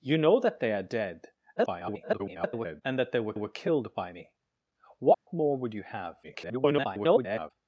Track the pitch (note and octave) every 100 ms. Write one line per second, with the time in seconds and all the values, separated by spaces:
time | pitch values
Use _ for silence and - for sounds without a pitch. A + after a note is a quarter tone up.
0 | B2+ D#3+ D#3 A#3 A#3 - A#2 G2+ F#2+ A#2
1 | G2+ E2 - _ _ - A#3 F2+ E2+ -
2 | - F#2 G2 F#2+ F#2+ A#2 A2+ D2+ C3+ C3
3 | B2 B2 G#2+ G#2 G#2 - F3 D#3 A2 -
4 | F2+ F2 D#2+ _ _ _ _ _ _ -
5 | C3+ F3 _ E3+ D3 C#3 B2 G#2+ - G#2+
6 | F2 D#2+ - - - A#2+ C#3+ C#3+ A#2 F#2+
7 | G#2 F3+ A2 G#2+ D#2 _